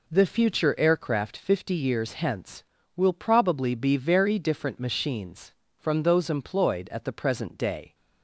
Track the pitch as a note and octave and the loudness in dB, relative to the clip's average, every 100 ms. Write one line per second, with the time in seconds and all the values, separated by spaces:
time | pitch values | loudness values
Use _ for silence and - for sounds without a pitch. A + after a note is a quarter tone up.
0 | _ E3+ G3 - A3+ - D#3 - D#3 D#3+ | _ 2 2 2 0 2 0 2 2 2
1 | - A2 G#2+ - - G3 - F3 C3 A#2 | 0 -2 -2 -8 -2 -2 0 -2 0 0
2 | A2+ - D#3+ G2+ - - _ _ _ - | -4 -4 -4 -4 -10 -20 _ _ _ 0
3 | F#3 F3 - A3+ F#3 D3 B2+ A#2+ C3+ C#3 | 0 0 2 4 4 0 -2 0 0 0
4 | C#3 F3+ G3+ G#3+ D#3+ D3+ C#3+ - - - | 2 2 2 0 -2 -2 -6 -6 -6 -4
5 | D3+ A#2 F#2 E2+ - _ _ _ - D3+ | -4 -4 -8 -14 -20 _ _ _ -2 0
6 | D#3 F3 D#3+ D3 - F#3+ D#3+ F#2 F#2 A#2 | 2 2 2 -4 -2 0 0 0 -6 -6
7 | - - C#3+ A#2+ G#2 - A2 D#2+ D2 _ | -8 -4 -2 -2 -6 -4 -4 -4 -12 _
8 | _ _ | _ _